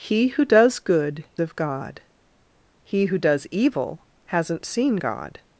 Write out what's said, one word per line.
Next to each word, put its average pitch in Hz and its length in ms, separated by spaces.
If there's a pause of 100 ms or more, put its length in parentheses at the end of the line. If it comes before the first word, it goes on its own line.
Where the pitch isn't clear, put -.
He 226 260
who 285 160
does 240 340
good 151 460 (140)
of 165 160
God. 139 460 (840)
He 196 240
who 185 100
does 147 320
evil 208 560 (200)
hasn't 165 420
seen 240 300
God. 110 440 (220)